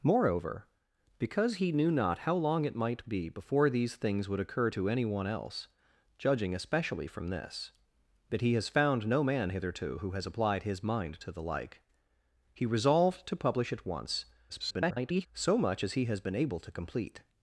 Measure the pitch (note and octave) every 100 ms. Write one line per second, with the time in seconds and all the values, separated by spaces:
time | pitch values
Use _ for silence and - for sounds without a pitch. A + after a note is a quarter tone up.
0 | C#3 A#3 G3+ F2 - - - _ _ _
1 | _ _ A2+ - A#3 F#3+ F#3 D3 D#3+ D3+
2 | F#2+ F2 - F3+ D3+ D#3+ D3 A#2 A2+ A#2+
3 | - G2+ E2 - - C#3 D3 B2 A#2+ -
4 | A2 G2+ G2 G2 G2 - A#2 G#2+ F#2+ B2
5 | A2+ G2+ F#2+ G#2+ G#2+ - - _ _ _
6 | _ _ C3+ C3 F#2+ F#2 - D#3 E3 D#2+
7 | D2 - E2+ F#2 - - - _ _ _
8 | _ _ _ A#2 A#2+ A#2 - D3 D3 B2+
9 | G#2+ C3 C3+ C#3 F#2 F#2 F2+ - D#2+ B1+
10 | F#2+ F#2+ F2+ A#2 A2 G2 G#2 F#2 G2+ A2+
11 | E2+ D#2 - E2 E2 D2+ B1 - _ _
12 | _ _ _ _ _ - A#2+ A2+ C3+ D#3
13 | F3+ - - F3+ C3+ B2 A#2+ A#2 - D#2+
14 | - - - _ _ - - - F3 B2+
15 | B2+ F3+ - - - A3+ A#2+ F#2 G2 C#3
16 | A#2+ G2+ G2 G2 D3+ E2+ - - F2 B2+
17 | G2 - _ _